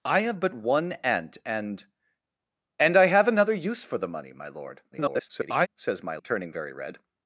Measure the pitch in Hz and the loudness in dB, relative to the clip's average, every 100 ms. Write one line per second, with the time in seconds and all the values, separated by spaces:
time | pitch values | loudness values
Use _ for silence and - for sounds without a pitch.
0 | - 175 220 196 185 123 110 143 170 - | 2 2 2 0 -2 -2 2 2 2 -2
1 | 127 98 80 - 127 110 104 98 - _ | 0 0 -2 -12 -6 -4 -4 -8 -12 _
2 | _ _ _ _ _ _ _ - 156 180 | _ _ _ _ _ _ _ 0 4 8
3 | 185 202 214 214 208 214 170 233 - 117 | 8 6 6 4 2 2 -4 -6 -6 -4
4 | 90 80 67 65 73 71 69 - _ - | -4 -6 -12 -14 -14 -12 -12 -14 _ -6
5 | 147 139 - - - 123 180 - - 92 | -2 -2 -6 -8 -2 0 -2 -2 -6 -4
6 | 87 78 - 110 87 82 73 65 67 - | -6 -8 -4 -4 -4 -8 -10 -10 -12 -12
7 | _ _ | _ _